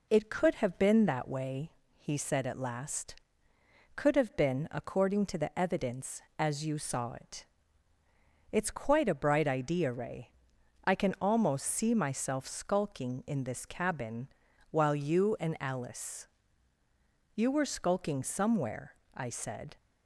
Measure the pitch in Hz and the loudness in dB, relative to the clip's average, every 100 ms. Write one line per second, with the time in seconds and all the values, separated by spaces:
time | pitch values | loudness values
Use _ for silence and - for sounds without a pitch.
0 | _ 214 220 - 320 - 202 - 196 220 | _ 2 2 2 2 4 -2 4 6 8
1 | 202 127 - 131 131 131 160 _ _ _ | 6 2 -4 -4 -4 -4 -8 _ _ _
2 | - 147 - 143 127 - 127 120 147 - | -4 -4 0 0 0 -4 -6 -6 -6 -8
3 | - - _ _ _ _ _ _ _ - | -8 -18 _ _ _ _ _ _ _ 2
4 | 285 294 233 - 143 131 160 143 - 196 | 4 4 2 2 2 2 -4 -6 -4 0
5 | 196 208 196 170 151 - 180 175 123 127 | 2 2 0 -2 -4 0 -2 0 -2 -6
6 | - - _ - 156 143 156 151 - 127 | -10 -12 _ -2 -2 0 -2 -4 -4 -4
7 | 120 135 - - - _ _ _ _ _ | -4 -10 -14 -18 -18 _ _ _ _ _
8 | _ _ _ _ - 214 - - - 302 | _ _ _ _ -2 -2 -2 -6 2 4
9 | 233 147 147 147 147 131 131 175 143 120 | 4 2 2 4 2 0 0 0 0 -2
10 | 123 127 120 _ _ _ _ _ - 190 | -8 -10 -14 _ _ _ _ _ 0 2
11 | 196 - 190 226 190 135 - - 220 233 | 2 2 2 4 2 2 -2 -2 2 2
12 | 143 131 - 135 - - - 202 208 - | 0 -2 -4 -4 -4 -12 -2 0 0 -4
13 | 127 127 - 143 127 123 - - 180 156 | -6 -6 -4 -4 -4 -6 -10 -4 -2 -2
14 | 113 117 131 _ _ _ _ 156 151 147 | -6 -8 -10 _ _ _ _ 2 4 2
15 | 143 170 202 214 165 156 135 131 123 - | 2 2 4 2 -2 -2 -4 -4 -8 -10
16 | - - - _ _ _ _ _ _ _ | -12 -12 -16 _ _ _ _ _ _ _
17 | _ _ _ - 240 294 277 - 175 180 | _ _ _ 0 2 2 0 0 0 0
18 | - 139 - - 208 226 117 98 131 _ | 0 -2 -2 0 2 2 0 -4 -12 _
19 | _ - 127 - - 117 147 - _ _ | _ -10 -8 -6 -8 -8 -12 -16 _ _